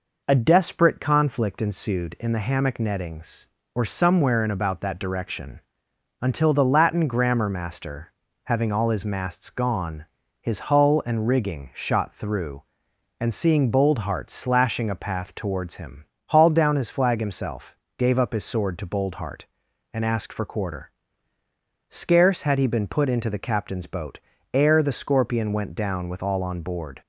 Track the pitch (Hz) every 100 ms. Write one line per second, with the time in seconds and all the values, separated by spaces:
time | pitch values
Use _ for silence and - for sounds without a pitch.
0 | _ _ - 139 113 175 180 - 170 -
1 | - 147 147 - 107 - 104 - - 92
2 | 85 - 117 113 104 135 139 117 110 98
3 | 87 82 - - - _ _ 123 113 -
4 | 175 185 135 117 110 98 101 92 98 92
5 | 95 92 90 - 69 58 _ _ _ _
6 | _ _ 127 - 160 143 131 143 165 175
7 | 156 117 123 120 104 95 85 - 78 71
8 | 80 _ _ _ - 113 113 104 117 110
9 | 104 98 92 - - - 123 107 82 78
10 | 80 _ _ _ - 104 - 147 143 151
11 | - 113 110 131 98 76 67 - - 110
12 | - - 104 104 78 69 _ _ _ _
13 | _ _ 117 - 165 156 131 127 147 135
14 | 98 85 - - 127 123 127 - 113 95
15 | 104 92 90 - 101 95 90 - 76 67
16 | - _ _ 156 165 156 151 147 123 -
17 | 123 113 107 - 92 64 - _ _ -
18 | 123 127 123 110 - 117 98 87 87 101
19 | 98 90 80 - - _ _ _ _ 113
20 | 113 113 - - 110 110 92 73 - _
21 | _ _ _ _ _ _ _ _ _ -
22 | - 170 185 185 147 135 131 113 101 -
23 | 139 123 110 95 - 107 - 92 90 92
24 | 73 - _ _ _ 135 151 156 143 -
25 | - 139 120 117 107 104 101 82 104 92
26 | 87 90 98 95 92 90 87 87 78 65